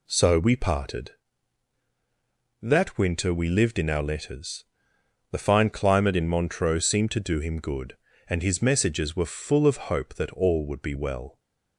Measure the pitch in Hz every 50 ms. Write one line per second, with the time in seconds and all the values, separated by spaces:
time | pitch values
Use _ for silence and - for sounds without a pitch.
0 | _ _ - - - 87 87 82 85 117 123 - - 95 78 69 67 - - 60
1 | 65 - _ _ _ _ _ _ _ _ _ _ _ _ _ _ _ _ _ _
2 | _ _ _ _ _ _ _ _ _ _ _ _ - 117 135 170 190 - - -
3 | 101 90 87 - - 90 87 85 85 85 87 101 117 117 - - 80 78 76 76
4 | 73 76 76 76 - - 65 67 - - - - _ _ _ _ _ _ _ _
5 | _ _ _ _ _ _ - - - - 101 107 110 107 - - - 98 95 98
6 | 104 101 92 90 82 85 85 87 87 82 - - 90 82 80 82 - - - 104
7 | 107 110 - 110 101 - 82 76 76 82 82 - - 78 71 65 64 - - _
8 | _ _ _ _ _ - - 85 82 98 90 - 117 123 139 - - 92 78 -
9 | 80 73 78 92 85 - - - - - 147 147 151 147 135 - - - 90 71
10 | 67 _ - - - - - - 92 92 85 80 76 73 71 69 - 76 71 69
11 | 73 69 65 62 64 - _ _ _ _ _ _ _ _ _